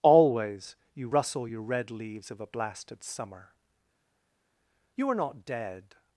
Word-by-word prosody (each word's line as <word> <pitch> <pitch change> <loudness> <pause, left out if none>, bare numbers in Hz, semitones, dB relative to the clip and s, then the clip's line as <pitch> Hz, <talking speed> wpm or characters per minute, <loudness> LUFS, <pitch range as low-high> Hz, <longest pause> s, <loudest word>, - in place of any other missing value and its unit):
Always 115 - +8 0.2
you 130 -5 -7
rustle 135 -2 +2
your 115 -1 -8
red 125 +2 -2
leaves 110 -2 -10
of - - -12
a 105 - -8
blasted 110 -1 -7
summer. - - -9 1.4
You 270 +1 0
are 260 - +4
not 140 - -3
dead. 100 -6 -7
115 Hz, 135 wpm, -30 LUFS, 105-135 Hz, 1.4 s, Always